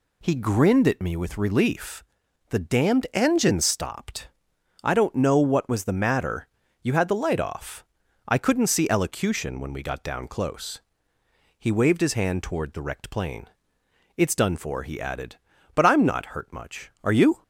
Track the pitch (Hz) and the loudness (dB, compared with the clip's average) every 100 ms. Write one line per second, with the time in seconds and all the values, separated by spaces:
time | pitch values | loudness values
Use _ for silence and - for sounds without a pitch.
0 | _ _ - 143 107 104 165 262 180 - | _ _ -2 -2 0 4 6 6 4 2
1 | 92 85 87 - 104 107 220 - - - | -2 -2 -4 -2 0 2 0 -2 -12 -16
2 | _ _ _ _ _ 107 80 123 170 254 | _ _ _ _ _ -6 0 0 4 2
3 | - - 269 339 208 185 - - 131 - | 0 0 2 4 2 2 0 -2 -6 -10
4 | - - - _ _ _ _ _ - 196 | -14 -16 -18 _ _ _ _ _ 0 2
5 | 208 131 135 143 143 135 - 117 101 95 | 2 2 4 4 4 2 0 -2 -2 0
6 | 107 131 76 58 - _ _ _ 120 151 | 0 0 -2 -6 -10 _ _ _ -2 0
7 | 175 208 320 233 - - - - _ _ | 2 0 0 -2 -2 -6 -14 -18 _ _
8 | _ _ - 123 - 254 220 - 160 104 | _ _ -2 0 2 2 2 2 2 2
9 | 90 - 196 220 67 64 69 69 71 67 | 0 -2 -4 -2 -6 -8 -8 -8 -8 -8
10 | - 64 64 - 92 - - - _ _ | -8 -10 -8 -6 -6 -6 -14 -14 _ _
11 | _ _ _ _ _ _ 117 104 131 175 | _ _ _ _ _ _ -2 2 2 2
12 | 165 117 95 92 - 85 76 80 71 69 | 0 0 -2 -2 -4 -6 -6 -8 -8 -10
13 | - 110 87 57 - _ _ _ _ _ | -8 -8 -6 -8 -16 _ _ _ _ _
14 | _ - 165 - 104 82 76 67 69 78 | _ -2 -2 2 0 0 -4 -8 -8 -8
15 | 67 64 64 - _ _ _ - 175 285 | -8 -8 -10 -16 _ _ _ 2 4 4
16 | 170 62 - - - 64 57 - - _ | 2 0 -8 -12 -12 -16 -14 -16 -18 _
17 | 98 110 254 - | 0 4 4 4